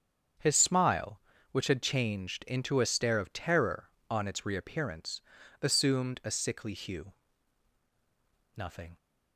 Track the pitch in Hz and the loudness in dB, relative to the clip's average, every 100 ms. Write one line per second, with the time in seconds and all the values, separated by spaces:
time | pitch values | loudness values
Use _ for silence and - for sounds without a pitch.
0 | _ _ _ _ 156 143 - 180 170 85 | _ _ _ _ 2 4 6 6 4 2
1 | - 104 _ _ _ 135 - 131 - 135 | -2 -12 _ _ _ -2 2 0 2 0
2 | 117 101 92 - - 127 123 - 113 - | 0 -2 -6 -10 -4 -4 0 0 2 0
3 | 120 110 92 - - 170 107 - - _ | 0 0 -2 -6 0 2 2 -2 -12 _
4 | _ 113 101 - 104 95 - - 135 80 | _ -2 -2 -4 -4 -4 -4 -6 -6 -8
5 | - - _ - - - 143 - 143 131 | -12 -14 _ -20 -20 -4 2 4 4 4
6 | 127 127 110 - - - 110 98 - 90 | 0 -4 -4 -2 -2 -2 -6 -8 -6 -8
7 | 95 _ _ _ _ _ _ _ _ _ | -8 _ _ _ _ _ _ _ _ _
8 | _ _ _ _ _ - 90 - 85 85 | _ _ _ _ _ -10 -10 -8 -14 -16
9 | _ _ _ | _ _ _